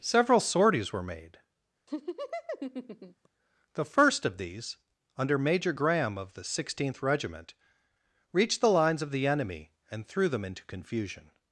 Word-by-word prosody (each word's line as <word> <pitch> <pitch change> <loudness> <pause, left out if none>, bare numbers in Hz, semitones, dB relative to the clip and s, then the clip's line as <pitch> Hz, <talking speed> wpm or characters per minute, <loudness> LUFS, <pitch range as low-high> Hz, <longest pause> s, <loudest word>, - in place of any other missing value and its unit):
Several 240 0 +6
sorties 200 +3 +3
were 95 - -5
made. 80 -2 -13 2.4
The - - -2
first 285 -1 +5
of 90 - -2
these, 95 +5 -9 0.4
under 140 +2 +1
Major 175 +5 +1
Graham 145 -6 +1
of 95 0 -11
the - - -15
Sixteenth 135 -3 -4
Regiment, 135 - -3 0.8
reached 210 +5 +2
the 235 - +7
lines 160 -3 +4
of 155 - -5
the 135 0 -1
enemy 90 - -2 0.2
and 110 0 -10
threw 190 - +1
them 120 - -4
into 95 0 -10
confusion. 90 -5 -8
135 Hz, 135 wpm, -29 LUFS, -, 2.4 s, the